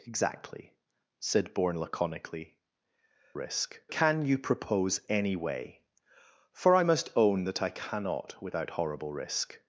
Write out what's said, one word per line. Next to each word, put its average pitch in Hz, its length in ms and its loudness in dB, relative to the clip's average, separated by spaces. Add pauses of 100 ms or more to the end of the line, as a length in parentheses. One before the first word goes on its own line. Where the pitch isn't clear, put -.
"Exactly," - 640 -6 (460)
said - 340 0
Bourne 87 260 0
laconically; 80 760 -6 (760)
"risk - 540 -8
can 156 360 0
you 135 120 2
propose 98 600 0 (100)
any 101 280 0
way? 73 460 -6 (680)
For 185 220 6
I 180 80 6
must 165 320 4
own 101 300 6
that 95 180 -2
I 92 60 0
cannot - 760 -6
without 85 280 -4
horrible 76 420 -4
risk." - 560 -8